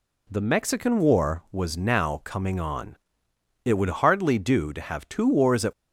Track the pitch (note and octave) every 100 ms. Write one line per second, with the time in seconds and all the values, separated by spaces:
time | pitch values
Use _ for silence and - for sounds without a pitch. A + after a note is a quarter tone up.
0 | _ _ _ G2+ G#2 D#3+ - B3 B3 A#3
1 | D#3 G#2+ D2 E2 _ F#2+ F2 D#2+ G2+ A#2
2 | D#2 D2 - G2+ F#2+ F#2 E2 B2 G#2+ A2
3 | _ _ _ _ _ _ B2 G2+ F#2+ D#2+
4 | C#3+ F#3+ F3 A#2 F2+ B2+ D2+ D2+ - D2+
5 | - - A#3+ G3+ B2+ B2 G2+ _ _